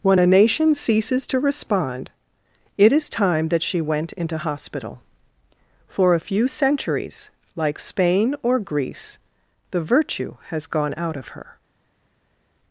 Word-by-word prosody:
When 195 -1 +5
a 180 - +5
nation 225 +12 +5
ceases 245 -1 +1
to 260 - 0
respond, 195 - -1 0.7
it 205 +2 +8
is 300 +2 +1
time 170 -6 0
that 165 -2 +1
she 175 -1 -1
went 155 +1 -3
into 165 -3 -5
hospital 150 -2 -6 0.9
for 180 -2 +3
a 170 - +2
few 210 +8 0
centuries, 290 +10 -1 0.2
like 155 -2 -2
Spain 200 +8 +1
or 250 +1 +2
Greece, 150 -9 -5 0.5
the 175 - -1
virtue 290 - 0
has 160 -1 -5
gone 150 -2 -2
out 165 -2 -4
of 130 - -11
her. - - -16
185 Hz, 135 wpm, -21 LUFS, 160-255 Hz, 0.9 s, it